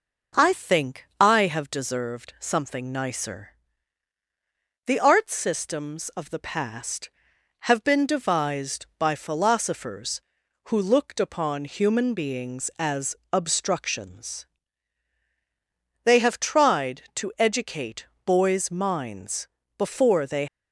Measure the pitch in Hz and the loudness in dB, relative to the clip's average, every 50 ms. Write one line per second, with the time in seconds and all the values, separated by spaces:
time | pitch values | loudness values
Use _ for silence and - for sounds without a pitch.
0 | _ _ _ _ _ _ - - 285 349 381 - - - 185 160 139 127 - - | _ _ _ _ _ _ 2 4 4 4 4 0 0 2 2 2 2 -2 -8 -12
1 | - _ _ _ 196 208 226 220 202 180 147 160 143 - - 143 131 - 127 127 | -20 _ _ _ 6 6 6 6 4 2 0 -4 -6 -4 -6 -6 -4 -4 -4 -4
2 | 123 120 120 120 - - - _ - - - 165 143 - - 127 127 127 131 135 | -4 -6 -8 -10 -12 -18 -18 _ -6 -2 -2 -2 -2 -2 -8 -8 -8 -6 -6 -4
3 | 135 127 123 - - 110 95 95 107 - _ _ _ _ _ _ _ _ _ _ | -6 -6 -6 -6 -8 -8 -10 -12 -14 -20 _ _ _ _ _ _ _ _ _ _
4 | _ _ _ _ _ _ _ _ _ _ _ _ _ _ _ _ _ - 262 - | _ _ _ _ _ _ _ _ _ _ _ _ _ _ _ _ _ -2 -2 4
5 | 208 269 320 440 - - - - - 196 160 - - - 170 151 147 147 151 165 | 6 6 6 6 2 -2 -8 -4 -2 -2 -4 -4 -6 -6 -6 -6 -6 -6 -8 -10
6 | - - _ 180 151 - - 156 - - - 165 143 113 107 117 - - - - | -10 -10 _ -10 -10 -8 -10 -10 -10 -6 -6 -4 -6 -6 -8 -10 -10 -8 -10 -10
7 | - - _ _ _ _ _ _ _ _ _ _ - - 240 220 _ 285 285 285 | -12 -16 _ _ _ _ _ _ _ _ _ _ 2 2 2 4 _ 2 4 4
8 | 285 262 302 277 - - 180 160 147 147 143 139 139 135 - - - _ _ _ | 4 2 0 -2 2 2 2 2 2 0 -2 -4 -4 -6 -8 -10 -10 _ _ _
9 | 160 156 151 - - - 156 156 190 220 233 214 - - 165 - - 117 98 98 | 0 2 2 0 -4 -6 -2 2 4 4 4 2 0 -4 -4 -6 -6 -10 -10 -8
10 | 110 - - - _ _ _ _ _ _ _ _ _ - 226 214 190 185 240 285 | -8 -8 -8 -8 _ _ _ _ _ _ _ _ _ -2 0 0 4 4 4 4
11 | - - - - 196 _ - - 160 151 143 143 147 - - - 202 208 220 240 | 2 0 -4 -4 -4 _ -2 -4 -2 -2 -2 -4 -8 -10 -4 0 0 2 2 2
12 | 247 247 233 180 151 139 131 123 123 127 127 131 - - _ - 165 151 143 139 | 0 0 -2 -4 -4 -4 -4 -6 -6 -8 -8 -8 -8 -10 _ -2 -2 -2 -2 -2
13 | 135 - - _ _ _ - 190 175 160 - - - 196 185 - - - - 123 | -4 -6 -8 _ _ _ -2 -2 0 0 -4 -2 0 -2 -2 -2 -2 -6 -6 -6
14 | 101 92 90 107 113 - - - - _ _ _ _ _ _ _ _ _ _ _ | -8 -14 -16 -16 -14 -12 -12 -12 -16 _ _ _ _ _ _ _ _ _ _ _
15 | _ _ _ _ _ _ _ _ _ _ _ _ _ _ _ _ _ _ _ _ | _ _ _ _ _ _ _ _ _ _ _ _ _ _ _ _ _ _ _ _
16 | _ 233 240 240 220 240 220 - - - - 302 294 262 196 147 135 127 131 - | _ 4 6 6 6 2 0 -2 -8 0 2 4 4 4 4 2 -2 -4 -6 -10
17 | - - _ - - 190 - - 226 220 208 247 - - - 156 127 110 - - | -16 -12 _ -8 -8 -8 -2 0 0 2 2 -2 -6 -6 -8 -8 -8 -8 -10 -14
18 | - _ _ _ _ - 185 180 190 190 190 190 - - 175 180 196 196 180 156 | -18 _ _ _ _ 2 4 4 4 4 2 0 -2 -4 -4 -2 -2 -2 -2 -2
19 | 131 117 104 95 95 - - - - _ _ _ _ _ _ - 208 - - - | -4 -8 -10 -12 -10 -8 -8 -8 -8 _ _ _ _ _ _ -4 -4 -4 2 4
20 | 269 240 196 165 143 135 151 143 143 147 _ _ _ _ | 4 6 6 4 2 -2 -4 -4 -4 -4 _ _ _ _